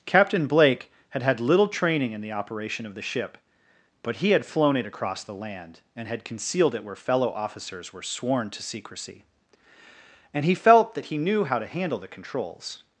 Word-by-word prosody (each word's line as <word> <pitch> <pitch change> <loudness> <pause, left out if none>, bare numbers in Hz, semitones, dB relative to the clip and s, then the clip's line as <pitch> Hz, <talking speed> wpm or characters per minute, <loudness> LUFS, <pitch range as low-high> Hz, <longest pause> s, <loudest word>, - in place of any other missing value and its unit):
Captain 195 -4 +5
Blake 145 -3 +5 0.2
had 135 - -5
had 135 -2 +2
little 175 - +5
training 165 - 0
in 105 -1 -9
the 105 +1 -9
operation 110 +2 -6
of 105 -3 -13
the - - -11
ship, - - -5 0.7
but 115 - -5
he 195 +4 +2
had - - +4
flown 150 -3 +2
it 125 - -1
across 95 -2 -6
the 105 - -13
land 95 -5 -12 0.2
and 115 -1 -10
had 115 +1 -7
concealed 115 - 0
it 115 -3 -6
where 100 -2 -11
fellow 125 +2 0
officers 105 -1 -9
were - - -15
sworn 125 -4 -2
to - - -10
secrecy. - - -10 1.1
And 145 +1 -2
he 185 +2 +4
felt 225 +3 +7
that - - -6
he 155 - -5
knew 200 +7 +1
how 125 -10 -1
to 110 - -8
handle 175 +2 -4
the - - -15
controls. - - -9
125 Hz, 195 wpm, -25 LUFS, 110-170 Hz, 1.1 s, felt